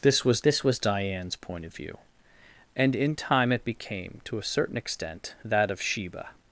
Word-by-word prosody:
This 140 -2 +6
was 120 -2 +5
this 150 -2 +4
was 130 -3 +3
Diane's 100 -3 -1
point 85 -2 -11
of 80 - -15
view, - - -11 0.8
and 135 0 +4
in 145 +4 +1
time 125 -4 +3
it 120 -1 +1
became 105 -5 -7
to - - -5
a - - -8
certain - - 0
extent - - -6
that 105 -1 +3
of 100 -2 -5
Sheba. 100 -6 -3
110 Hz, 185 wpm, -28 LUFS, 100-130 Hz, 0.8 s, This